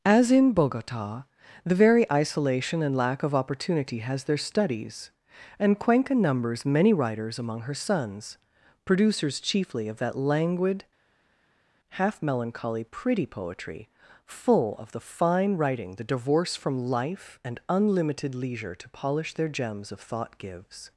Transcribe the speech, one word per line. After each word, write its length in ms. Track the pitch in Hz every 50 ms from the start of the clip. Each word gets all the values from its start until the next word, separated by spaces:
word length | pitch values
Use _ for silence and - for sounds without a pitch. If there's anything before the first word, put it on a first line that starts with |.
| _
As 260 | 196 208 233 254 233
in 220 | 262 269 269 262 220
Bogota, 720 | 180 151 127 - 113 - - 123 117 104 101 107 123 135 _ _ _ _ - - - _
the 120 | 170 185
very 360 | 185 214 226 233 233 226 -
isolation 720 | 143 143 151 - - 165 147 135 127 127 - - - 165
and 140 | 156 143 135
lack 260 | 131 123 123 135 -
of 140 | - 147 143
opportunity 640 | 135 131 - 139 - - - 175 151 135 - 127 113
has 240 | 110 127 135 135 -
their 160 | - 151 143
studies, 720 | - - _ 214 208 160 120 110 117 113 - - - - _ _ _ _ _ - - - - -
and 180 | 202 202 202
Cuenca 380 | 202 - - 233 254 262 - 277
numbers 500 | 247 196 151 131 127 117 117 117 117 -
many 260 | 139 139 151 180 226
writers 460 | 220 156 127 113 110 110 110 110 110
among 240 | - 120 113 110 117
her 140 | 110 127 147
sons," 640 | - - - 208 170 127 104 98 104 - - - _ _ _ _ _ _ _ _ _ _
producers 560 | - 190 180 214 220 208 - - 147 131 -
chiefly 480 | - - - 196 185 - - 120 107
of 100 | 107 110 -
that 180 | 120 120 -
languid, 680 | 131 135 143 147 156 165 170 180 175 185 190 196 190 - _ _ _ _ _ _ _ _ _ _ _ _ _ _ _ _ _ _ _ _ _
half 340 | - - 185 208 - - 160
melancholy, 600 | 147 135 123 117 117 - - - 117 113 113 113
pretty 420 | _ - - - 254 254 202 139
poetry, 640 | - - 107 92 85 92 - - - 80 - 113 _ _ _ _ - - _ _
full 520 | - - - - - 233 180 123 104 101
of 140 | - 104 -
the" 140 | - 117 - - -
fine 400 | - 175 170 175 185 190 202 202
writing" 380 | 165 151 139 131 120 95 90 90
the 140 | - 113 -
divorce 440 | 139 123 117 139 147 160 180 - -
from 320 | - - 160 135 131 120
life 500 | 123 120 120 123 156 190 - - - - _ -
and 160 | 123 120 - _
unlimited 680 | - 175 190 208 214 196 180 165 151 139 - - 139 127
leisure 400 | 123 127 127 120 110 110 90 87
to 140 | - -
polish 460 | - - - - 139 143 156 160 - -
their 160 | - 160 160
gems 420 | 139 - 127 110 107 101 101 -
of 80 | 107 -
thought 380 | - - 123 113 113 - -
gives. 480 | _ - 98 90 87 101 _ - - - - _